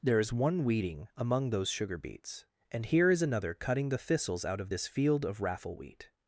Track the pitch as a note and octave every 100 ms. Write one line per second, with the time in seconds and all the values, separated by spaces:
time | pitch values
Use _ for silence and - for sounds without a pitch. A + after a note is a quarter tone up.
0 | C3 A2+ G#2+ A#2 C#3+ F3+ B2+ A2+ F#2 D#2
1 | A2 - A#2+ B2+ C3 G#2 F#2+ - G2+ E2+
2 | C2 G1+ - - - _ _ A#2 A2+ D#3+
3 | F3+ F3 D#3+ A2+ F2 E2+ - B2+ C#3 C3
4 | - D#3+ - F2 E2+ G2 F#2+ F#2 - -
5 | D3 D3 C#3+ G#2 F#2 F2+ F2 F2 C#2+ -
6 | - _